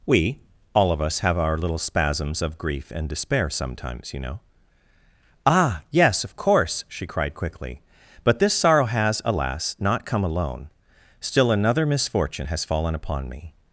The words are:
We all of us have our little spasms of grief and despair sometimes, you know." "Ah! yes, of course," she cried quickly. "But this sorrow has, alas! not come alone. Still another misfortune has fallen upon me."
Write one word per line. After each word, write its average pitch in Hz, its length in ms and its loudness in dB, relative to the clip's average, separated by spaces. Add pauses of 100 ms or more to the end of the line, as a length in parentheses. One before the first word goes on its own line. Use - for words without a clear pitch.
We 107 340 2 (340)
all 98 200 4
of 76 80 -2
us 78 180 -2
have 87 180 0
our 78 200 0
little 82 200 -2
spasms 76 640 -2
of 80 160 -4
grief 71 340 -6
and 78 180 -4
despair 82 420 -4
sometimes, 62 640 -8
you 69 40 -8
know." 67 200 -8 (1040)
"Ah! 143 360 2 (100)
yes, 151 320 4
of - 120 -12
course," 160 540 2
she - 160 -10
cried 76 300 -4
quickly. 67 460 -8 (420)
"But 120 160 4
this 202 160 2
sorrow 156 300 4
has, 107 380 0
alas! 78 560 -2
not 101 280 0
come 104 160 0
alone. 78 460 -2 (500)
Still 123 320 2
another 113 340 2
misfortune 95 640 -2
has 78 180 -4
fallen 80 320 -2
upon 69 340 -6
me." 73 260 -14 (180)